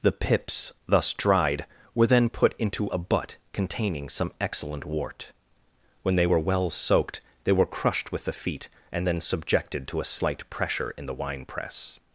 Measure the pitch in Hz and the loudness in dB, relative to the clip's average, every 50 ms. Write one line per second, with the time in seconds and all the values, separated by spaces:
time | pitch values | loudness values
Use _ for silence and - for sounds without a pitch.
0 | - 101 - _ - - 120 98 - - - - - - - _ _ - 98 90 | 2 2 2 _ 0 0 0 0 0 -2 -2 -2 -2 -6 -10 _ _ 2 4 4
1 | - - - - - 101 98 92 80 76 71 71 - _ - - - - _ 120 | 4 2 -2 0 2 4 4 4 4 2 0 -2 -6 _ -18 -20 -20 -6 _ 2
2 | 117 110 127 123 120 113 - - 123 - - - 117 101 - - 107 98 - 92 | 4 6 6 4 4 2 4 4 4 4 4 2 -2 -2 0 -2 -2 -2 -2 -4
3 | 87 - 107 85 - - - _ _ _ - - 98 90 - - 110 104 85 71 | 0 0 0 0 0 -6 -14 _ _ _ -2 -2 -2 -2 -2 -2 -2 -2 -2 -4
4 | 71 69 - - 90 87 - _ 101 - - - - 73 73 73 76 76 78 76 | -6 -6 -4 -2 -4 -4 -2 _ -4 -2 -2 -2 -2 -2 -6 -6 -6 -4 -2 -2
5 | 71 - - - - - _ _ _ _ _ _ _ _ _ _ _ _ _ _ | -2 -4 -8 -14 -18 -18 _ _ _ _ _ _ _ _ _ _ _ _ _ _
6 | _ 95 92 90 87 87 87 82 78 92 92 92 92 87 - - - - 104 87 | _ 2 4 4 4 4 4 2 2 2 0 0 0 0 -2 -2 2 4 4 4
7 | 76 - - - _ _ _ _ _ 98 98 92 92 - - - - 123 101 - | 4 0 -8 -14 _ _ _ _ _ 2 4 4 4 2 0 -2 -2 0 0 0
8 | - - 92 80 - 80 78 - - - 76 69 - - _ _ _ _ - 90 | -4 -4 -6 -4 -4 -6 -8 -4 -6 -6 -6 -6 -10 -14 _ _ _ _ -4 -2
9 | 92 92 87 85 - - - 85 78 - - 85 - - - 73 65 - - 80 | 0 0 0 0 0 -2 -2 -2 0 0 0 0 0 -2 -8 -8 -6 -4 -4 -2
10 | 76 - - - 90 78 73 - - _ - - 98 82 - - 65 60 - - | 0 0 0 0 0 -2 -2 -4 -10 _ -4 -4 -4 -2 -2 -4 -4 -6 -6 -8
11 | 73 67 65 65 71 71 71 67 65 - - - - - - - - - - - | -8 -8 -6 -6 -6 -6 -6 -8 -10 -10 -8 -8 -8 -8 -8 -10 -10 -10 -14 -18
12 | _ _ | _ _